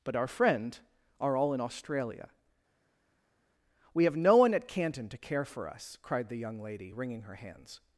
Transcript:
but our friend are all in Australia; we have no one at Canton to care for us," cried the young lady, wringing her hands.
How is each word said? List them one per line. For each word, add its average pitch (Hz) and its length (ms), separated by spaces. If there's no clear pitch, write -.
but 127 120
our 127 120
friend 135 520
are 135 180
all 143 160
in 127 80
Australia; 123 680
we 165 120
have 151 120
no 185 200
one 240 180
at - 140
Canton 147 400
to 127 80
care 143 280
for 92 240
us," - 340
cried 123 260
the 120 80
young 113 240
lady, 104 320
wringing 117 320
her 98 120
hands. - 460